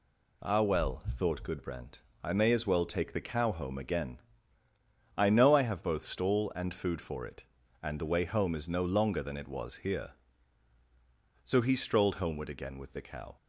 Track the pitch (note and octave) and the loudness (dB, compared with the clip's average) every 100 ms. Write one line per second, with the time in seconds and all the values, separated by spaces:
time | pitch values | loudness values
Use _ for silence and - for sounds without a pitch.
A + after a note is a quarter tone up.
0 | _ _ _ _ - G#2 G#2+ F2+ D2+ - | _ _ _ _ 0 2 4 2 2 -2
1 | - - F2+ D2 - D2+ - B1+ B1 - | -6 0 0 0 -4 -6 -6 -10 -12 -20
2 | _ _ E2 G2 A2 A#2+ G#2 F2 E2+ G2 | _ _ -2 2 4 4 4 2 2 -2
3 | D#2+ E2 - A#2+ A#2 E2+ C#2 C2+ C2 F2 | -2 -4 -4 0 0 -2 -6 -6 -2 -2
4 | C#2 B1 _ _ _ _ _ _ _ _ | -2 -8 _ _ _ _ _ _ _ _
5 | _ - G2+ A2 C3 D3 A#2+ F#2 F2+ D#2 | _ 0 4 8 8 6 4 -2 -2 -2
6 | - - F#2 G#2 G#2+ - F2+ - F2+ E2 | -4 -2 0 0 -2 -4 -6 -4 -4 -4
7 | - C2+ A#1 - - _ _ _ D#2 D2+ | -6 -8 -8 -12 -20 _ _ _ -6 -4
8 | D#2+ E2+ F2 A2+ F#2 D#2+ D#2 F2+ F2+ G2+ | 0 0 2 0 0 -2 -2 -2 2 2
9 | A2 D#2+ C2+ C#2+ C#2 C2 A#1+ - F#2+ F2 | 2 0 -4 -8 -8 -8 -8 -6 -4 -4
10 | G1+ - _ _ _ _ _ _ _ _ | -6 -16 _ _ _ _ _ _ _ _
11 | _ _ _ _ - C3 A#2+ B2+ - A2+ | _ _ _ _ 0 2 2 -2 2 4
12 | G2+ F2+ F2 D2+ D2 C#2+ C2+ C2+ C2+ - | 4 2 -2 -2 -6 -8 -10 -10 -10 -12
13 | - B1+ G1+ - | -10 -14 -14 -18